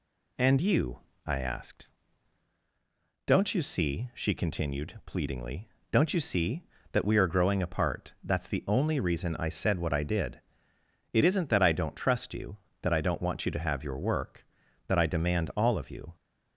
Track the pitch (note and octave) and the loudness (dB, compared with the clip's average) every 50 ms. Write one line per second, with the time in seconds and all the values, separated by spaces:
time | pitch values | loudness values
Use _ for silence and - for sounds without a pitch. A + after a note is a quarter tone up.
0 | _ _ _ _ _ _ _ - B2 C3 C3+ C3+ E3 G#3 G3 A2+ D2 B1 A#1 - | _ _ _ _ _ _ _ 2 4 6 6 6 4 2 2 2 2 0 -4 -10
1 | _ _ _ _ _ D#2 C#2+ C2+ B1+ B1+ A#1 A1+ - - - - - _ _ _ | _ _ _ _ _ -4 -2 -2 -2 -4 -4 -6 -8 -12 -14 -16 -20 _ _ _
2 | _ _ _ _ _ _ _ _ _ _ _ _ _ _ _ _ _ _ _ _ | _ _ _ _ _ _ _ _ _ _ _ _ _ _ _ _ _ _ _ _
3 | _ _ _ _ _ - E3+ F#3 G3+ - - F#3+ C#3+ - - - E2 C#2+ C#2 F2 | _ _ _ _ _ 4 4 4 4 2 -2 -2 -2 0 0 0 0 0 -2 -4
4 | B2 A#2+ _ - - A2 F2 - - D#2+ - - D#2+ C#2+ C#2 C#2 D2 - - - | -6 -8 _ -4 -2 -2 0 0 -2 -2 -2 -2 -4 -2 -2 -4 -6 -6 -10 -16
5 | - - - F#2 D2 C2+ C2+ B1 A#1+ A#1+ C2+ F2+ G#2+ _ _ _ _ _ - A#2+ | -16 -6 -4 -4 -2 -2 -4 -6 -6 -6 -8 -8 -10 _ _ _ _ _ 2 2
6 | D#3+ - - E3+ - - - F2+ E2 F2+ B2 F3 - _ _ _ _ - - G#2 | 2 2 0 -2 -2 0 0 0 0 0 -2 -6 -10 _ _ _ _ -2 -2 0
7 | - G#2+ A2 G#2+ F#2+ E2+ E2+ F#2 F2+ F#2+ G2+ G2 F2+ E2+ - - F2 D2 - - | 2 4 4 4 4 4 4 2 4 4 2 0 -2 -2 0 0 0 0 -2 -4
8 | _ - - _ - - F#2+ - - - - F#2+ - - G#2 B2 D3 D#3 D#3+ C#3+ | _ -20 -20 _ -2 -2 -2 -2 -2 -4 -4 -4 0 0 0 0 2 0 -2 0
9 | G2 F2 E2+ D#2+ - E2+ E2 - D#2+ D#2+ - - - A2+ G2+ F2 E2+ E2 D2+ D2 | 0 0 0 0 -2 -4 -2 -2 -2 -4 -4 -2 -2 0 0 0 0 0 0 0
10 | D2+ D2 G#2+ G#2 D2+ A#1+ - - _ _ _ _ _ _ _ _ _ _ _ _ | 0 0 -2 -2 -2 -4 -6 -12 _ _ _ _ _ _ _ _ _ _ _ _
11 | _ _ - A2+ C3+ F3+ G3 G3+ E3 - A2+ G2+ F#2 F2 E2 E2 E2 D2+ - - | _ _ 2 4 4 4 2 0 0 2 2 4 4 4 4 2 -2 -4 -4 -2
12 | - C3 B2+ - - - - A#1 G#1+ A1+ G#2 - _ _ _ _ - D#2+ D#2+ D#2+ | 0 0 0 0 -4 -8 -8 -8 -8 -8 -10 -14 _ _ _ _ -2 0 0 2
13 | D2+ F#2 F2 - E2+ F2+ - - - F#2 D#2 E2 E2 D#2+ D2 C#2 D2 D2 C2 C#2 | 2 0 -2 0 -2 -4 -2 -2 -4 -4 -4 -2 -2 -2 -4 -4 -4 -6 -6 -4
14 | E2+ A2 G#2 C#2+ C2 - _ - _ _ _ _ _ _ _ _ _ - F#2+ E2+ | -2 -2 -2 -2 -4 -6 _ -20 _ _ _ _ _ _ _ _ _ 0 2 4
15 | E2+ D#2+ E2+ E2 E2 F2 F2 F2 E2 D#2+ - - A2 B2 A2 D#2+ C#2+ - C2 G#1+ | 4 4 2 2 2 2 2 2 0 0 0 0 2 2 2 0 -4 -6 -10 -12
16 | - E2+ E2 _ _ _ _ _ _ _ _ | -10 -12 -16 _ _ _ _ _ _ _ _